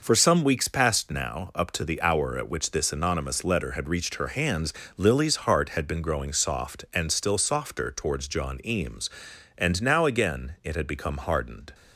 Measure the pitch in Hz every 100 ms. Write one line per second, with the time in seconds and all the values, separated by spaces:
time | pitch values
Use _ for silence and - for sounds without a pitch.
0 | - 113 - 175 139 127 - 135 123 107
1 | - 69 62 65 92 - 87 - 76 82
2 | 85 80 65 62 52 80 - 80 - 73
3 | 87 85 69 67 90 87 67 78 71 87
4 | - - 69 - 156 80 78 - - -
5 | 98 131 156 - - 85 71 - 76 80
6 | 80 76 69 69 - 67 64 - - 90
7 | 80 - 101 101 - 147 143 - 62 -
8 | 78 69 69 80 67 65 113 113 64 55
9 | - - - - - - 90 87 127 156
10 | 160 117 98 64 64 - - 80 71 71
11 | 73 71 - 76 62 57 - - -